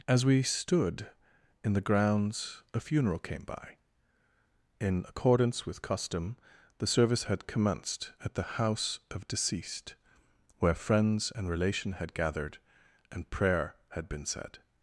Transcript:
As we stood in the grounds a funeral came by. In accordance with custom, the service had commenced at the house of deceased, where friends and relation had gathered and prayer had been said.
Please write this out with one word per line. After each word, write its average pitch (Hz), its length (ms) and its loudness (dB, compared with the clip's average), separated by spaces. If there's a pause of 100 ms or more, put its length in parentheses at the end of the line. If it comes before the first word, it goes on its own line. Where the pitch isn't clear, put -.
As 127 180 6
we 135 160 8
stood 127 680 0 (540)
in 104 100 2
the 98 80 4
grounds 104 800 2 (100)
a 123 60 -2
funeral 127 400 0
came - 240 -8
by. - 340 -12 (1000)
In 92 260 2
accordance 123 600 2
with - 160 -8
custom, 92 560 -4 (420)
the 107 80 -2
service 120 380 4
had - 220 -2
commenced - 640 -2 (100)
at - 120 -8
the 98 80 -2
house - 580 -4 (100)
of - 160 -10
deceased, - 680 -6 (640)
where 85 160 4
friends 107 600 2
and 95 140 -4
relation 92 440 -2
had 85 200 -8
gathered 78 460 -2 (520)
and 87 180 -8
prayer 90 460 2 (140)
had 82 180 -8
been 73 180 -8
said. - 340 -10 (240)